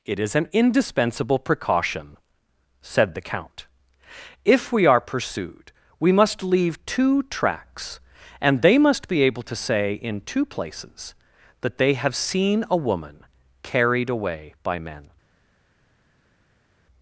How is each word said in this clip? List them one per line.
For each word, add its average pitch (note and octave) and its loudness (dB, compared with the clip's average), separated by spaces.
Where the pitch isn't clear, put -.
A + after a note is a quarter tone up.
'It G2+ -4
is G#2+ -2
an D#3+ 2
indispensable C#3 0
precaution,' E2+ -4
said G#2 2
the - -10
count; - -10
'if - 4
we G#3+ 4
are B2+ 8
pursued - -8
we F3 4
must G3+ 4
leave F#3 0
two C4+ 0
tracks, - -6
and C#3 2
they G3 6
must D4 2
be E3 0
able B2 0
to - -8
say G#2 -2
in G#2+ -6
two C#4 -4
places - -12
that - -6
they C3+ 2
have B2+ -2
seen G3+ -2
a F#3 2
woman E2+ -4
carried B2 0
away F2 -6
by F2+ -2
men. D2+ -14